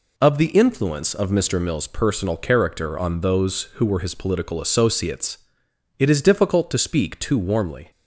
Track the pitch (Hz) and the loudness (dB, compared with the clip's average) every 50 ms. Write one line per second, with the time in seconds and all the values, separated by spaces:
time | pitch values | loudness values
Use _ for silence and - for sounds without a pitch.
0 | _ _ _ _ - 151 147 143 165 160 - 190 233 254 240 - 107 87 78 73 | _ _ _ _ 2 2 4 2 0 4 4 4 4 4 2 0 -4 -2 -2 -4
1 | 78 - - - 101 92 101 101 92 - - 90 87 87 82 76 - - - - | -6 -6 -4 -2 -2 2 2 0 2 2 0 -2 0 -2 -4 -4 -8 -8 -4 0
2 | 113 107 101 - 101 92 82 - - - 123 120 98 80 - - 80 78 78 - | 0 0 0 -2 -4 -4 -4 -4 0 2 2 2 2 0 -2 -6 -6 -6 -4 -4
3 | 90 85 85 85 82 95 92 95 95 95 92 - - - - - 120 104 98 85 | -2 -2 -2 0 0 0 2 2 0 0 -2 -6 -10 -12 -4 -2 0 0 0 -2
4 | 80 85 - - - 95 95 85 87 - 85 80 80 - - 120 117 113 - - | -2 -6 -8 -6 -4 -2 -2 -2 -4 -6 -6 -6 -4 -2 2 2 2 2 2 -2
5 | - 82 67 - - - - _ _ _ _ _ _ _ _ _ _ _ _ _ | -4 -6 -6 -6 -8 -10 -10 _ _ _ _ _ _ _ _ _ _ _ _ _
6 | 135 139 151 143 - 185 202 - 202 - - 175 165 - - 120 - - - 151 | 2 2 2 4 4 4 4 4 2 2 2 0 0 0 -2 -2 -2 0 0 -2
7 | 101 - - _ - - 143 117 90 90 104 113 101 82 69 62 - - _ _ | -2 -2 -4 _ -4 -2 -2 0 0 0 0 0 -2 -4 -6 -12 -16 -20 _ _
8 | _ | _